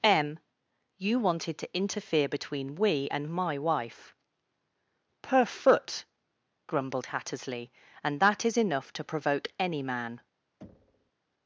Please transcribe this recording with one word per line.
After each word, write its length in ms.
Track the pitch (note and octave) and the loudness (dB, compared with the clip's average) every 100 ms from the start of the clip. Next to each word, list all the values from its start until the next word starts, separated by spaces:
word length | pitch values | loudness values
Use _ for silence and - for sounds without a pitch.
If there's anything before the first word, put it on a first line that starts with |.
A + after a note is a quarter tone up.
M 360 | A3 F3+ D3 D#3+ _ _ _ _ _ _ | 6 4 2 -6 _ _ _ _ _ _
You 220 | F#3+ B3 | 0 2
wanted 400 | G#3 E3 E3 D#3 | 2 0 -4 -6
to 100 | - F3+ | -6 -4
interfere 500 | G3 G#3 - D#3 C#3 | -2 -4 0 0 2
between 460 | C#3+ - C#3+ C3+ | -2 -6 -6 -6
we 340 | D3+ G#3+ D3 C#3 | 0 2 2 0
and 200 | C#3+ D3 | -4 -4
my 280 | F3 F3+ C#3+ | -2 -2 0
wife 580 | D#3+ D3 A#2 - - _ _ _ _ _ _ _ _ _ _ _ | 0 0 -2 -12 -20 _ _ _ _ _ _ _ _ _ _ _
per 220 | - C4 | 2 2
foot 640 | A#3 - C4+ G3+ - - - _ _ _ _ _ - | 2 4 6 6 2 -12 -12 _ _ _ _ _ -4
grumbled 400 | D3+ C3 C3 - | -2 -2 -4 -4
Hattersley," 640 | C3+ - C#3 - B2 A#2+ _ - - | -6 -6 -10 -8 -8 -10 _ -20 -6
and 180 | D3 C#3+ | -4 4
that 240 | G3 G#3 A#3 | 4 4 0
is 100 | A#3 | 2
enough 380 | G#3+ C#3 - | 2 0 -2
to 100 | - | -12
provoke 460 | - D#3 C#3+ C#3+ - - | -6 -2 0 0 -2 -4
any 240 | F3+ D#3 | -2 -2
man." 380 | C3+ B2 A#2 A#2 _ _ _ _ - - _ _ _ _ _ _ | -4 -4 -6 -10 _ _ _ _ -20 -20 _ _ _ _ _ _